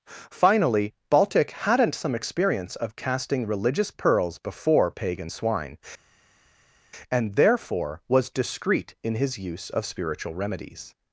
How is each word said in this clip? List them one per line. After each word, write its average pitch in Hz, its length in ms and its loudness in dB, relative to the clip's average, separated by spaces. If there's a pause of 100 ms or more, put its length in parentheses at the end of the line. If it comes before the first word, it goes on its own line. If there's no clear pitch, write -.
Finally, 139 840 2 (160)
Baltic 160 420 4
hadn't 220 440 2
some 139 200 -4
experience 113 600 -2
of 110 180 -6
casting 131 500 -2
religious 113 460 0
pearls 95 480 2
before 104 520 2
pagan 87 400 -6
swine, 87 480 -4 (1300)
and 113 240 0
therefore 101 720 2
was 127 220 4
discreet - 720 -2
in 113 140 -2
his 127 220 -2
use 90 320 -8
of - 160 -4
spiritual 82 480 -6
remedies. 95 600 -6 (180)